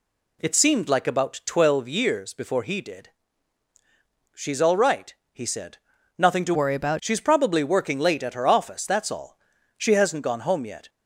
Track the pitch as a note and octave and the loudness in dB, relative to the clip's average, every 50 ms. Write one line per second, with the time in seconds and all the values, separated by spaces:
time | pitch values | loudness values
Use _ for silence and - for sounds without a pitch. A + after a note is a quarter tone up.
0 | _ _ _ _ _ _ _ _ - D#3 - - - D4+ D#4 A#3 D#3+ C#3+ C#3 B2+ | _ _ _ _ _ _ _ _ -6 0 2 4 4 4 4 2 2 0 0 0
1 | - C#3+ A#2+ C3 C3+ - - - _ - - E3+ E3 D3+ C#3+ C#3 A#2+ A#2+ C#3+ G#3 | 0 0 0 0 -2 -2 -4 -12 _ -4 2 4 4 4 4 2 -2 -4 -4 -2
2 | B3+ G#3 B2 G2+ F#2+ - - - A#2+ - C#3 B2+ A2 D3+ F#3+ G3 C#3+ G#2+ F#2 F#2 | 0 0 -2 -2 -6 -12 -12 -12 -8 -4 -4 -4 -2 -4 -8 -8 -8 -12 -16 -18
3 | - _ _ _ _ _ _ _ _ _ _ _ _ _ _ _ _ _ _ _ | -20 _ _ _ _ _ _ _ _ _ _ _ _ _ _ _ _ _ _ _
4 | _ _ _ _ _ _ _ - - D3+ C#3+ B2+ D#3+ E3 F3+ F#3+ A#3 C#4 F#3 G2+ | _ _ _ _ _ _ _ -10 -8 -6 -2 2 2 2 4 4 2 2 2 -2
5 | F#2+ - _ _ _ _ _ - A#2+ - - A2 F2+ F2 - _ _ _ _ _ | -6 -20 _ _ _ _ _ -10 -8 -8 -6 -8 -10 -14 -18 _ _ _ _ _
6 | _ _ _ - F3+ F3+ F3 F#3 F3 F3 E3+ D#3 C#3+ C#3 C#3 C3+ C#3 C#3+ D#3 - | _ _ _ 2 2 4 4 2 0 0 0 0 0 0 -2 -2 -2 -4 -4 -4
7 | - - A3+ - - - D#4 D4+ C#4+ G#3 E3 D#3+ D3 C3+ F3+ F#3+ - - C#3+ C3+ | -2 -4 -4 -2 2 2 4 4 4 2 2 0 0 2 0 0 0 -2 -4 0
8 | D3 F3+ E3 C3 B2+ B2 - B2+ B2 D3 G#3+ A3 - - F#2 - - - F#3 G#3+ | 0 0 0 0 -4 -8 -6 -2 2 4 2 2 2 -4 -12 -12 -4 -2 -4 -2
9 | - - - D#2 C2+ - _ _ _ _ _ _ _ _ _ _ - A3+ G#3 G3+ | -2 -6 -8 -8 -10 -16 _ _ _ _ _ _ _ _ _ _ 2 2 4 4
10 | G3+ F3+ E3 D3+ C3+ C3 A#2+ A#2 A2+ D#3+ F#3+ D#3+ A#2+ G#2+ F2+ D2+ - - _ _ | 4 2 0 -4 -4 -4 -4 -2 -2 -2 -2 -2 -2 -10 -12 -16 -18 -20 _ _
11 | _ | _